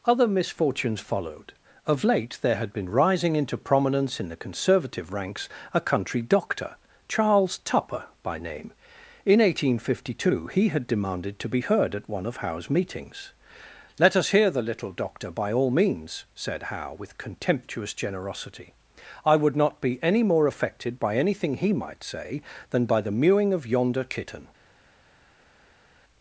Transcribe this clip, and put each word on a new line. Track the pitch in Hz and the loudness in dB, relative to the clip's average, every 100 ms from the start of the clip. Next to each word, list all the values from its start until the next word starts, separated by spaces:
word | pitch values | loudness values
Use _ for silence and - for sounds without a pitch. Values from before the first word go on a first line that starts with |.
Other | - 247 233 | 4 4 4
misfortunes | 190 175 - 156 - 120 107 | 2 0 0 0 2 -2 -2
followed. | - 104 82 76 - - _ - | -2 -4 -4 -10 -18 -20 _ -10
Of | - 143 | -2 2
late | 208 196 117 - | 2 2 -2 -2
there | 127 | 0
had | 104 113 | 0 -2
been | 110 92 | -4 0
rising | 110 175 185 170 | 2 4 4 2
into | 156 139 | 0 -2
prominence | 120 - 139 139 139 135 - | -6 2 2 4 0 -2 -4
in | 90 | -8
the | |
Conservative | 82 - - - 190 135 - 85 | -8 -10 -2 4 4 2 -8 -6
ranks | 101 92 - - - - | -6 -6 -8 -12 -14 -4
a | 170 | -4
country | - 127 95 123 | 0 -2 0 -4
doctor, | 117 196 - - - - _ _ - | 2 2 2 -6 -6 -12 _ _ -6
Charles | - 214 202 190 - | 0 4 4 4 -2
Tupper | - 254 - - - _ | 0 0 0 -10 -10 _
by | 92 82 | -6 -6
name. | 82 76 - - - - - - | -6 -10 -12 -18 -20 -20 -20 -6
In | - 208 | 4 6
eighteen | 214 - 139 117 | 6 4 2 2
fifty | - 123 - 117 | 0 -2 -4 -2
two | 185 107 82 | 0 0 0
he | 185 214 | 0 2
had | 151 120 | 0 0
demanded | 107 98 90 95 104 | 0 0 -2 -6 -6
to | 113 | -2
be | 127 | -2
heard | - 214 101 | 0 0 2
at | 104 - | -2 -6
one | 101 | -6
of | 101 - | -6 -6
Howe's | 92 82 90 | -6 -6 -2
meetings. | 151 185 - 71 - - _ - - - - - - | -2 -2 -8 -12 -16 -18 _ -20 -20 -20 -20 -20 2
'Let | 175 | 4
us | 190 - | 4 2
hear | 196 208 | 4 4
the | 135 | 2
little | 113 110 101 | -2 -4 -6
doctor | 90 104 - 92 | -6 -8 -6 -8
by | 87 104 | -4 -2
all | 120 131 | 0 2
means,' | 131 202 95 80 - - | 2 2 0 -8 -14 -16
said | - - 78 | -12 -8 -8
Howe, | - 95 73 82 | -8 -10 -10 -12
with | 101 - | -14 -12
contemptuous | 120 120 - 139 - 120 101 | -14 -4 0 -2 -2 -10 -8
generosity. | - 107 95 95 - 101 - - _ _ - - - | -6 -6 -6 -8 -10 -12 -16 -20 _ _ -20 -20 -4
'I | 156 | 2
would | 156 147 | 4 4
not | 147 147 - | 2 0 0
be | 135 127 | -4 0
any | 165 214 | 0 2
more | 220 160 147 | 4 4 2
affected | - 117 - 123 123 | 0 -4 -4 -8 -4
by | 110 | 0
anything | 110 180 196 160 127 | 2 0 0 -2 0
he | 196 | 0
might | 165 76 - | 0 -4 -12
say | - 82 78 143 - - - | -12 -10 -8 -10 -10 -20 -4
than | 127 117 | 0 2
by | 113 | 2
the | 104 | 2
mewing | 107 156 202 202 | 2 4 4 2
of | 185 120 | -2 0
yonder | 123 123 127 | 0 2 0
kitten.' | 127 - - 78 71 _ _ _ _ _ _ _ _ _ _ _ _ _ _ _ _ _ | -4 -8 -8 -14 -18 _ _ _ _ _ _ _ _ _ _ _ _ _ _ _ _ _